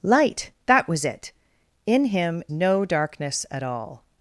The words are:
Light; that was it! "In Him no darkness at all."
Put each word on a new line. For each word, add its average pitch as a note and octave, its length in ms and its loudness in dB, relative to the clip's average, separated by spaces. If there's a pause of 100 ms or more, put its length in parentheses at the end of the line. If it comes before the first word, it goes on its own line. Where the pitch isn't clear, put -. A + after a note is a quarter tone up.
Light; B3 460 2 (160)
that B3+ 240 4
was D#3 160 -2
it! - 260 -6 (540)
"In C4 200 4
Him F3 460 -2
no F#3+ 340 2
darkness D3+ 640 -4
at C3+ 140 -8
all." A#2+ 400 -8 (160)